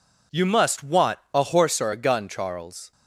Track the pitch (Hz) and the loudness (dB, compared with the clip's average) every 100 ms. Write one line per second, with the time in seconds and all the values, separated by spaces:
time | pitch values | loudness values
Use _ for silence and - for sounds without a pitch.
0 | _ _ _ 151 180 220 156 - 139 175 | _ _ _ -2 2 2 2 0 0 2
1 | 135 - _ 143 139 170 160 - 113 107 | 2 -2 _ -2 2 2 2 0 -4 -2
2 | 131 120 98 - 95 90 85 - - _ | 0 0 -2 -8 -8 -8 -12 -18 -20 _